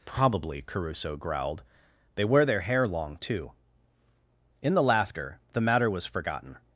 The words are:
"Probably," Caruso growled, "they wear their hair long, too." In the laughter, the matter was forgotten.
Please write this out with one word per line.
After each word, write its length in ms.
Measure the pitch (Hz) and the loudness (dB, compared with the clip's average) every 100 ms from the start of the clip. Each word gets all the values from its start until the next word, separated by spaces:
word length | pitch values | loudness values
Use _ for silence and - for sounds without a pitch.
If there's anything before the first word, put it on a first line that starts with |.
"Probably," 580 | - - 135 98 78 71 | -6 2 2 2 -4 -8
Caruso 520 | - 101 82 78 80 | -6 -4 -4 -4 -6
growled, 460 | 73 82 73 67 80 - _ _ _ _ | -6 -4 -2 -2 -6 -12 _ _ _ _
"they 100 | - | -2
wear 200 | 104 139 | 2 4
their 160 | 147 104 | 4 0
hair 260 | 87 131 120 | 0 0 2
long, 300 | 82 76 76 | 0 -6 -8
too." 340 | - 104 67 _ _ _ _ _ _ _ _ _ _ _ | -6 -4 -6 _ _ _ _ _ _ _ _ _ _ _
In 120 | 139 | 0
the 100 | 185 | 4
laughter, 560 | 135 110 98 82 67 - _ | 4 4 2 -4 -10 -12 _
the 80 | 120 | 0
matter 300 | 113 120 117 | 4 4 4
was 160 | 92 - | 0 -4
forgotten. 500 | 92 82 73 67 65 _ | -4 -4 -6 -10 -20 _